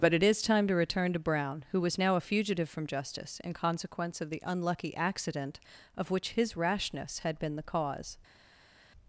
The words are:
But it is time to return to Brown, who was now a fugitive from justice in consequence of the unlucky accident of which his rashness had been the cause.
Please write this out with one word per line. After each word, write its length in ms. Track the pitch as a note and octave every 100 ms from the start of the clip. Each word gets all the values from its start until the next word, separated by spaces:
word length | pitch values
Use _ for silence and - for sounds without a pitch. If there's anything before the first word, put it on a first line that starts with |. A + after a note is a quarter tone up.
But 140 | E3
it 80 | E3
is 180 | G3 A3
time 260 | - G#3+ G3+
to 60 |
return 400 | F3+ E3 F#3+ F3+
to 60 | E3+
Brown, 440 | D#3+ D#3 C#3 D3+ -
who 100 | F#3
was 180 | F3 F3
now 160 | F#3
a 60 | F3+
fugitive 460 | - G#3 G#3 F3 D#3+
from 200 | - D#3
justice 520 | C#3 C3 - - -
in 100 | F3
consequence 680 | E3 E3+ E3+ - - E3+ -
of 120 | D#3
the 100 | D#3
unlucky 520 | - F3+ F3 F3 D#3+
accident 640 | D#3+ F3 - - D3+ C#3 - - - -
of 140 | - E3+
which 220 | F#3 -
his 260 | - A#3 E3+
rashness 640 | E3+ G3+ - C#3 C#3 -
had 180 | E3 D#3
been 180 | D#3
the 80 | D3+
cause. 540 | - E3+ C#3+ C#3 - - - - - - - - - -